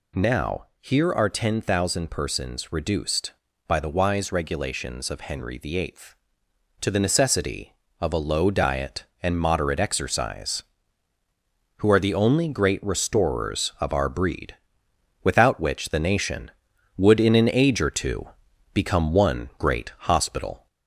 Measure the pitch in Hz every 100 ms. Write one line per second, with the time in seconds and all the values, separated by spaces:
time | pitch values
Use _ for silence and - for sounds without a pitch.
0 | _ 95 90 113 57 50 - _ - 135
1 | 170 - 104 - 113 110 - 90 90 -
2 | 85 - 71 - 64 62 - 80 73 95
3 | 50 - - _ _ _ - 80 78 82
4 | 98 101 95 90 80 80 67 - 64 62
5 | - 71 - 71 60 64 73 90 82 _
6 | - _ _ _ _ _ _ _ - 101
7 | 98 - 135 - - 50 - _ _ _
8 | 85 82 73 78 95 92 69 65 67 -
9 | - _ 90 87 82 82 71 71 104 -
10 | 65 - 57 50 - - - _ _ _
11 | _ _ _ _ _ _ _ _ 104 98
12 | 98 90 107 151 170 123 98 98 101 92
13 | - 113 82 60 52 50 - - 71 73
14 | 69 65 90 - - - _ _ _ _
15 | _ _ - 113 123 - 76 65 - 78
16 | 85 98 - 65 - _ _ _ _ -
17 | 98 110 113 113 113 123 139 110 73 -
18 | 67 50 - - _ _ _ 104 92 92
19 | 80 85 98 62 57 _ 73 60 - -
20 | - 80 - - 50 50 _ _